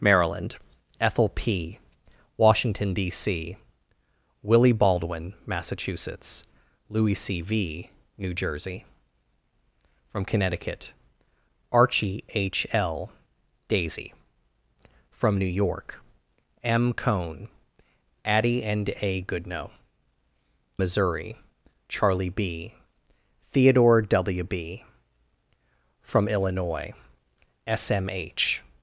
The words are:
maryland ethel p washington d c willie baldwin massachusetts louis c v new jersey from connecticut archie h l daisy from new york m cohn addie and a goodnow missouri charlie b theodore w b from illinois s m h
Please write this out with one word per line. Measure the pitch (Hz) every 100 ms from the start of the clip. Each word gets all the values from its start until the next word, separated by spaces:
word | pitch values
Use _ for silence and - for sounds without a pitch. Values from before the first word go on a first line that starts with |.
maryland | 107 95 85 90 92 - - _ _ _
ethel | 113 - 107
p | - - 95 82 98 _ _ - - _
washington | - 110 110 120 101 101
d | 95 92
c | - - 87 80 95 - _ _ _ _ _ _ _
willie | 104 117 123
baldwin | 110 101 90 85 82 85 -
massachusetts | - 90 - 95 - 85 - - - - - _ _ _ _
louis | 107 107
c | 98 - 90
v | 90 110 87 80 85 _ _ -
new | 95
jersey | 87 87 76 95 92 - _ _ _ _ _ _ _ _ _ _ _ _
from | 104
connecticut | 95 107 95 - - - - _ _ _ _ _ _ _ _
archie | 120 123 - 98 95 -
h | 107 98 - -
l | 110 90 78 92 _ _ _ _ _ _
daisy | 104 82 - - - _ _ _ _ _ _ - _ _
from | _ 110 98
new | 95
york | 92 95 85 - - - _ _ _ _ _
m | 120 117 123
cohn | 120 - 101 85 - 107 _ _ _ _ _ _ _
addie | 107 107 120 120
and | 110 107 101 -
a | 101 95
goodnow | 90 90 90 87 76 - _ _ _ _ _ _ _ _ _ -
missouri | 92 104 92 80 80 - - _ _ _ _
charlie | - 101 95 92
b | 98 95 82 82 - _ _ _ _ _ _ _
theodore | 139 131 127 120 113
w | 104 98 95 90
b | 85 92 80 92 - _ _ _ _ _ _ _ _ _ _ _
from | - 110 104
illinois | 104 95 92 87 76 78 - - _ _ _ _ _ -
s | 113 -
m | 101 95
h | 95 80 - - - - _